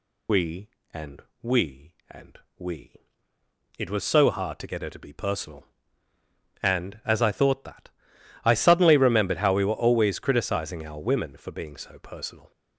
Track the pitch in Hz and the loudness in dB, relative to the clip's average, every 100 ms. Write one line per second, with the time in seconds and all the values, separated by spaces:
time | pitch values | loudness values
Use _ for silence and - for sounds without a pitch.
0 | _ _ - 101 85 87 104 _ _ 82 | _ _ -2 0 0 -6 -12 _ _ -10
1 | 76 69 _ _ 117 127 80 67 76 _ | -10 -12 _ _ -2 0 0 -8 -20 _
2 | _ - - - _ _ 90 78 - - | _ -20 -18 -20 _ _ -8 -8 -12 -20
3 | _ _ _ _ _ _ _ - 101 101 | _ _ _ _ _ _ _ -10 -6 -4
4 | - 156 139 98 87 76 95 85 80 78 | 2 4 4 2 -6 -8 -8 -8 -8 -10
5 | 73 - 101 101 - 71 _ _ _ _ | -16 -6 -4 -4 -8 -16 _ _ _ _
6 | _ _ _ _ _ _ 101 92 92 - | _ _ _ _ _ _ -2 0 -4 -8
7 | 113 110 113 - 139 135 - - - _ | -4 0 0 2 0 0 -8 -20 -20 _
8 | _ _ - - 117 117 - 175 170 147 | _ _ -20 -2 0 4 4 6 6 6
9 | 131 113 95 87 101 98 98 110 117 120 | 6 4 2 0 2 2 0 2 2 4
10 | 104 90 - 123 - 92 78 85 78 76 | 2 0 -2 -2 0 -4 -4 -8 -8 -6
11 | 90 131 78 69 - 82 80 73 - 73 | -2 -2 -4 -10 -12 -10 -10 -12 -18 -18
12 | - 82 - 76 73 _ _ | -16 -12 -12 -16 -20 _ _